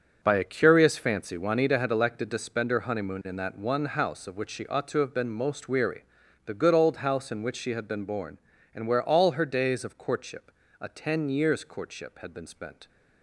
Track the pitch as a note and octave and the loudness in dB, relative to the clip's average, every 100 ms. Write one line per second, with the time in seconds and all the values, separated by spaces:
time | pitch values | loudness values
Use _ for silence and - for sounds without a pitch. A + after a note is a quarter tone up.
0 | _ _ - G2+ F2+ - D#3+ E3 D#3 - | _ _ 2 2 0 6 8 8 6 4
1 | B2+ G2+ - F2 G2 A2+ C3+ C3+ A#2+ A2+ | -2 -2 -4 -6 -2 2 2 2 2 2
2 | A#2 - G#2+ A2+ - A#2 A#2 A#2+ B2 A2 | 0 0 -4 -4 -2 -2 0 -2 0 -4
3 | G2 F#2+ F#2+ F#2 F#2 - G#2 C#3+ D3 D3 | -4 -6 -8 -6 -6 -4 -2 -2 -2 -2
4 | A2+ D2+ - F#2+ G#2+ - G#2+ C3+ - D3+ | -4 -4 -12 -8 -8 -8 -4 -4 -2 -2
5 | C3+ B2+ B2 A2 C3+ C#3+ - C3 A2 - | 0 -2 -4 -2 -4 -4 -2 0 0 -2
6 | _ _ _ _ - G#2 D#3+ E3 D#3+ - | _ _ _ _ -12 2 4 6 4 2
7 | C#3 C3+ C3 G#2+ A2+ - B2+ A#2 G#2+ G#2+ | -2 -2 -4 -4 -4 -4 -4 -4 -4 -6
8 | G2 G#2 D#2+ E2 _ _ _ - A2+ A#2+ | -4 -6 -6 -12 _ _ _ -8 0 0
9 | A#2 D#3+ F#3 C#3 D3+ B2+ C3 B2+ A2+ - | 4 4 4 2 -2 0 0 -2 -6 -8
10 | - B2 - - _ _ _ _ - - | -4 -4 -4 -16 _ _ _ _ -14 -8
11 | D3+ D#3+ D3 C3+ D#3 B2+ - - E2+ - | -4 -2 0 0 2 0 -4 -10 -10 -10
12 | C2+ - F2+ F2 D#2+ - E2+ - - _ | -14 -12 -14 -12 -14 -14 -14 -14 -20 _
13 | _ _ | _ _